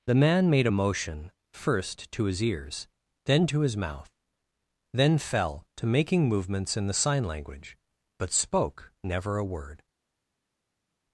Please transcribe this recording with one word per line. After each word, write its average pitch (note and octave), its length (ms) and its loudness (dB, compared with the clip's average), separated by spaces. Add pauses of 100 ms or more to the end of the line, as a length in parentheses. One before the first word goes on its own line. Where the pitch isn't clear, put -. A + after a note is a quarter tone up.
The B2 80 4
man E3+ 340 6
made C3+ 160 4
a A2+ 60 4
motion F#2+ 600 0 (200)
first - 640 -4
to A#2 100 -2
his F#2+ 180 -2
ears, E2 460 -6 (380)
then D3+ 220 4
to D3 140 0
his C3+ 140 0
mouth, D#2 340 -6 (840)
then C#3+ 240 4
fell F2 480 -2 (100)
to - 100 -6
making D3 440 2
movements G2 480 -2
in G2+ 100 -2
the G2 60 -2
sign C#3 320 0
language, D2 520 -10 (400)
but F#2+ 140 -4
spoke - 640 -2 (100)
never F#2+ 340 -2
a G#2 60 -2
word. D#2 400 -8 (1300)